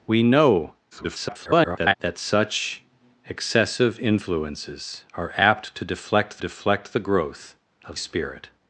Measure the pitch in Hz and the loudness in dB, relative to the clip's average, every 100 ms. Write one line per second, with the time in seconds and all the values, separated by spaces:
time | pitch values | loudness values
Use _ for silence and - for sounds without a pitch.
0 | - 113 120 135 151 92 76 _ _ - | 2 2 6 6 6 4 0 _ _ -10
1 | 85 - - - - 165 160 87 85 98 | -10 -8 -10 -10 2 2 2 0 0 0
2 | 87 - - 104 107 - - - _ _ | -4 -6 0 0 2 -2 -6 -10 _ _
3 | _ _ - - - 117 104 - 123 101 | _ _ -16 -10 0 2 2 2 0 2
4 | 120 107 - 82 76 76 - 71 - - | 0 0 0 -4 -4 -8 -12 -14 -14 -16
5 | _ - 85 - 98 107 - - 92 92 | _ -10 -6 4 4 4 -4 -12 -8 -8
6 | - 104 104 - 87 - 101 101 - 120 | 0 0 0 -8 -10 -4 -2 -2 -2 -6
7 | 98 98 76 - - _ _ _ - 82 | 0 0 0 -8 -20 _ _ _ -16 -12
8 | - 87 69 67 - _ | -8 -6 -6 -10 -20 _